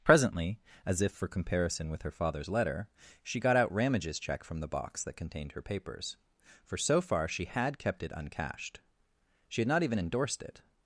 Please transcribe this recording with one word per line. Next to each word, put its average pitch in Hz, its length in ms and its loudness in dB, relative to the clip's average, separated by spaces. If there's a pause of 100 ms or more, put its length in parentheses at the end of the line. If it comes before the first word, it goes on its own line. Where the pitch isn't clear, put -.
Presently, 107 560 6 (260)
as 92 160 2
if 98 100 4
for - 160 -4
comparison 85 600 0
with 78 120 -6
her 76 100 -4
father's 73 380 -2
letter, 95 400 0 (320)
she - 180 -6
got 123 160 4
out 123 160 6
Ramage's 101 480 0
check - 240 -4
from 82 160 -6
the 78 80 -4
box - 360 -6
that - 120 -8
contained 76 360 -8
her - 100 -10
papers. - 560 -8 (460)
For - 140 -8
so 156 240 2
far 82 260 0
she - 180 -4
had 131 320 -4
kept - 260 -2
it 82 120 -8
uncashed. - 680 -8 (680)
She - 140 -2
had 113 60 2
not 160 160 2
even 113 160 0
endorsed 107 420 -2
it. - 200 -14 (240)